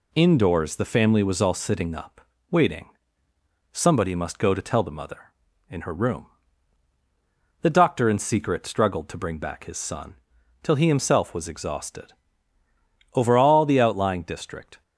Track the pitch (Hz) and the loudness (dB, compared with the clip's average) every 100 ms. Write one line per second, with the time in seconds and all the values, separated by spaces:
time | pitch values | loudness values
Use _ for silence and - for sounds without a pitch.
0 | _ - 175 151 98 85 78 - 104 123 | _ 2 4 6 4 2 -2 -6 -2 2
1 | 110 110 98 95 98 - - 101 87 80 | 4 2 0 0 0 -2 -4 -4 -4 -8
2 | - _ _ _ _ 170 147 220 - _ | -14 _ _ _ _ 0 0 -2 -16 _
3 | _ _ _ _ _ _ _ - 170 139 | _ _ _ _ _ _ _ 0 2 2
4 | 92 87 85 - 101 95 - 120 78 76 | 0 -4 -6 -2 0 0 -2 -2 -2 -10
5 | 69 - - _ _ _ _ 85 92 82 | -14 -16 -20 _ _ _ _ -12 -10 -6
6 | 120 73 - _ _ _ _ _ _ _ | -4 -6 -12 _ _ _ _ _ _ _
7 | _ _ _ _ _ _ 170 156 170 - | _ _ _ _ _ _ 0 4 2 2
8 | 117 101 - 107 - 87 - - 107 92 | 0 0 -2 -2 -2 -6 -6 0 0 0
9 | 76 87 87 80 78 73 - - - 73 | -10 -8 -8 -6 -10 -10 -14 -12 -10 -10
10 | 73 - _ _ _ _ - 139 165 143 | -12 -20 _ _ _ _ -2 0 2 0
11 | - 131 - 87 82 78 87 71 - - | 2 0 0 -8 -10 -10 -8 -8 -10 -16
12 | - _ _ _ _ _ _ _ _ _ | -20 _ _ _ _ _ _ _ _ _
13 | _ 135 120 120 139 156 151 135 117 98 | _ -2 4 6 6 6 4 4 2 2
14 | 98 90 82 85 - 71 - - _ | -2 -2 -8 -12 -12 -16 -18 -20 _